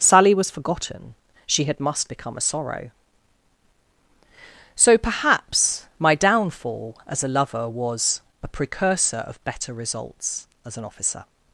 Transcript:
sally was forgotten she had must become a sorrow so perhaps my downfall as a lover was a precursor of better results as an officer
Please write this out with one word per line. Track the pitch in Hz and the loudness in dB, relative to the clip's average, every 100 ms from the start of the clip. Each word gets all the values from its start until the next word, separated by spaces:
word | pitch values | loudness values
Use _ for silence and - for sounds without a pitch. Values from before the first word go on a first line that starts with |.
sally | - 190 196 | 8 8 8
was | 196 185 | 4 0
forgotten | - 139 180 - - 95 - _ _ | -4 -6 -4 -6 -12 -16 -20 _ _
she | - - | -2 0
had | 143 - | 0 0
must | 143 151 - | -2 -2 -6
become | 127 117 117 | -8 -10 -6
a | |
sorrow | - 151 131 - 117 _ _ _ _ _ _ _ _ _ _ _ _ _ _ - - - _ | -4 -4 -6 -8 -12 _ _ _ _ _ _ _ _ _ _ _ _ _ _ -20 -20 -20 _
so | - 233 226 | 2 6 6
perhaps | 233 - 294 - _ - - - - _ | 4 0 2 2 _ -2 -2 -4 -12 _
my | 165 151 | 2 4
downfall | 196 226 190 - 123 110 110 - - | 4 4 0 -4 -8 -8 -10 -14 -8
as | 135 | -4
a | 135 | 0
lover | 135 139 117 117 | 0 0 -2 -6
was | 117 120 117 - - _ _ | -4 -4 -2 -2 -4 _ _
a | - | -12
precursor | - 143 - 190 190 - 113 | -6 -6 0 0 2 -2 -2
of | - - | -10 -8
better | - - - | -10 -8 -10
results | 117 117 113 120 - - - - _ 120 | -8 -6 -6 -10 -10 -10 -10 -14 _ -14
as | 117 | -12
an | 110 | -12
officer | - - - - _ _ | -6 -6 -6 -14 _ _